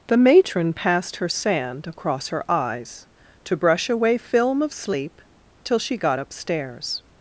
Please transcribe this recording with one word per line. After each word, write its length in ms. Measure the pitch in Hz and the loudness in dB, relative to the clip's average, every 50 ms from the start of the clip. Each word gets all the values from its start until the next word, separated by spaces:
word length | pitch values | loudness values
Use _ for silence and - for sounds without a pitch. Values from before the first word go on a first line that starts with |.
| _ | _
The 100 | - 233 | 2 4
matron 560 | 240 247 254 294 381 381 - - 180 165 165 160 | 6 6 8 8 8 6 6 -2 0 0 0 -2
passed 440 | - - 196 175 175 180 - - | 0 0 0 0 0 -2 -4 -8
her 120 | - 185 170 | -6 -6 -4
sand 580 | - - - 214 190 151 127 123 127 139 160 | -4 -2 -2 0 0 0 -2 -4 -8 -10 -12
across 420 | 165 160 - - 170 135 127 - - | -14 -14 -6 -4 -4 -2 -2 -4 -6
her 200 | 170 - - - | -6 -6 -2 -2
eyes 580 | 175 160 131 120 110 123 117 - - - - _ _ _ _ - _ _ _ | -2 0 0 -2 -4 -8 -10 -14 -18 -20 -20 _ _ _ _ -20 _ _ _
to 120 | - 185 | -6 -2
brush 320 | 151 175 170 160 175 - - | 2 4 2 2 2 2 -2
away 280 | 240 226 226 226 233 | 0 2 2 2 2
film 460 | 240 - - - 233 240 254 269 277 | 0 -2 0 2 2 2 2 0 0
of 100 | 302 294 | -2 -2
sleep 480 | - - - - 196 139 139 156 _ - - _ _ _ _ _ _ _ _ | -4 -8 -6 -4 -4 -4 -4 -8 _ -20 -20 _ _ _ _ _ _ _ _
till 140 | - 247 226 | -2 -2 -2
she 180 | - - 262 | 0 -4 -4
got 240 | 196 - 156 131 127 | -2 0 0 0 0
upstairs. 840 | 139 _ - - - - 170 156 139 131 120 127 - - - - _ _ _ _ | -4 _ -12 -12 -6 -4 -4 -4 -4 -6 -10 -12 -10 -10 -10 -10 _ _ _ _